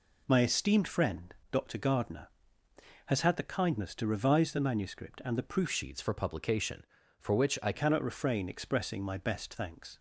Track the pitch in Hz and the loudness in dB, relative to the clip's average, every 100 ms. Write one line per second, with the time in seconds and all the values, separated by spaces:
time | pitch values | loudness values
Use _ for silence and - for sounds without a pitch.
0 | _ _ - 131 120 - 202 208 180 - | _ _ 2 4 4 2 4 4 4 2
1 | 131 90 90 - - - - - 135 131 | 0 0 -10 -20 -4 -4 -2 -2 0 0
2 | 117 82 - _ _ _ _ - - - | 0 -8 -14 _ _ _ _ -20 -20 -20
3 | - 139 170 170 147 - 180 113 92 - | -2 2 2 2 -4 0 0 0 -4 -2
4 | 110 107 131 151 156 147 139 113 95 - | 0 2 4 4 4 0 0 0 -2 -8
5 | - - 127 117 - - 180 - 67 71 | -14 -10 -2 -2 0 -2 0 -2 -6 -6
6 | - - 95 82 - 110 - - - _ | -4 -2 -2 -2 -2 -2 -2 -8 -16 _
7 | _ _ - 104 143 - 104 - 147 151 | _ _ 0 2 2 0 -2 0 2 2
8 | 123 - 139 110 92 - - 127 - 101 | 0 -2 0 0 -2 -6 -2 -2 -2 -4
9 | 98 95 113 104 - - 92 80 - - | -4 -2 -2 -4 -6 -8 -8 -8 -20 -20